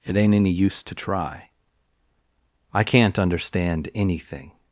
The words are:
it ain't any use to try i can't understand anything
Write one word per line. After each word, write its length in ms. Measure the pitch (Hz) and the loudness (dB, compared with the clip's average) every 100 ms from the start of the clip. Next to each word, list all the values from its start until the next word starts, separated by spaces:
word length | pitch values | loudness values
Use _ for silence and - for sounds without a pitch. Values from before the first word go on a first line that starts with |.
it 120 | - 95 | -2 2
ain't 160 | 107 | 4
any 180 | 104 98 | 4 2
use 320 | 87 98 - | 2 0 0
to 120 | - | -14
try 540 | - - 95 73 - - _ _ _ _ _ _ _ _ _ _ _ _ | -10 -6 -6 -6 -10 -20 _ _ _ _ _ _ _ _ _ _ _ _
i 120 | 98 | -2
can't 360 | 107 127 107 95 | 2 4 4 2
understand 720 | 90 87 - 92 87 80 - | 0 0 -2 -2 -2 -2 -6
anything 580 | 107 98 85 - 71 73 _ _ | -4 -2 -2 -8 -16 -16 _ _